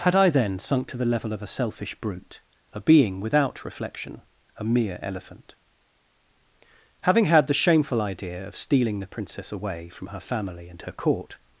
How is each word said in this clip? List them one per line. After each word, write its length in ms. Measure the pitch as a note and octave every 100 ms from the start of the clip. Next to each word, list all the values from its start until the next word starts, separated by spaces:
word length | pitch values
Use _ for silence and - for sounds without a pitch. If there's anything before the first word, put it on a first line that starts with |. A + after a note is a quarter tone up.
Had 140 | F3+
I 160 | F#3+ F#3+
then 260 | C#3 G#2+ F#2+
sunk 300 | - C3 B2+
to 100 | A#2+
the 80 |
level 260 | A#2+ A#2 A2+
of 120 | G#2
a 100 | G#2
selfish 400 | - A#2 - G#2+
brute 480 | - G#2+ F2+ - - _ _ _
a 80 | G#2
being 380 | B2 D#3+ A2 F#2+
without 440 | G#2+ D3 C3+ -
reflection 580 | - - A2 - - - _ _ _ -
a 60 |
mere 340 | G#2+ A#2+ G#2+ F2
elephant? 540 | G2+ F#2+ - E2+ - _ _ _ _ _ _ _ _ _ _ _ _ _ _ _
having 240 | - F#3+
had 200 | F3 D#3+
the 80 | C#3
shameful 480 | C#3 - D#3+ C#3+ A#2+
idea 460 | G#2 F#2 F#2 F2+ F#2+
of 80 |
stealing 440 | - - C#3 A#2+ G#2
the 60 |
Princess 460 | F#2+ - G2+ - -
away 380 | G2+ G2+ E2+ E2+
from 180 | - F2+
her 120 | F#2+
family 480 | - A#2+ G2 F2 F2
and 140 | F2
her 100 | -
Court... 460 | - D#3+ G2 - - _ _